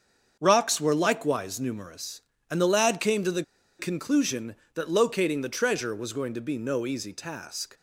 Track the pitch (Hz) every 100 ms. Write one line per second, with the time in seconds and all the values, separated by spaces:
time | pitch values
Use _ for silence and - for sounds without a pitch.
0 | _ _ _ _ 170 214 233 - 151 151
1 | 180 226 147 123 95 101 131 107 90 80
2 | - - _ _ _ 165 180 202 226 190
3 | 208 220 185 175 160 _ _ _ 175 175
4 | - 294 233 123 113 - _ - 151 185
5 | 233 196 175 147 131 - 247 185 120 104
6 | 117 120 127 120 117 131 120 131 123 131
7 | 104 95 165 139 85 - - -